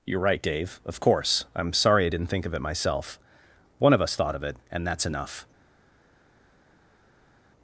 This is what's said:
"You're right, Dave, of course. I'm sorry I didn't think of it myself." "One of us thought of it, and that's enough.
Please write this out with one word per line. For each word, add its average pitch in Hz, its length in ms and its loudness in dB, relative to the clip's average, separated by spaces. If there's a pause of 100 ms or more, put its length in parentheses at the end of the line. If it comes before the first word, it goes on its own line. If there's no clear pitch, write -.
"You're 92 160 -2
right, 95 220 2
Dave, 80 420 -4
of - 160 -8
course. - 460 2 (100)
I'm 87 180 -4
sorry 104 340 4
I - 20 0
didn't 85 200 -2
think 90 180 -2
of 82 80 -4
it 71 80 -4
myself." 76 560 -4 (600)
"One 139 140 6
of 113 80 4
us 80 160 0
thought 73 180 -2
of 69 80 -8
it, 71 140 -6 (140)
and 87 160 -4
that's 82 180 -4
enough. 71 420 -6 (2250)